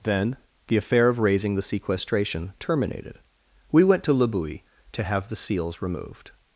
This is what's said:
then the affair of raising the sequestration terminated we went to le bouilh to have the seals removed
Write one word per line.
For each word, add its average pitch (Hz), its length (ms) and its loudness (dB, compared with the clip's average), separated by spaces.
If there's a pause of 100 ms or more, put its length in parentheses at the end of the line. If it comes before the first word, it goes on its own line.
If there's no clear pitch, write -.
then 104 340 0 (300)
the 110 100 2
affair 117 300 4
of 120 120 2
raising 101 360 2
the 98 60 0
sequestration 95 960 -4
terminated 120 600 -4 (520)
we 160 120 6
went 185 220 4
to 151 80 2
le 127 140 4
bouilh 82 340 -4 (320)
to 117 100 -4
have 98 260 -2
the 110 60 -8
seals 85 460 -4
removed 87 500 -8 (240)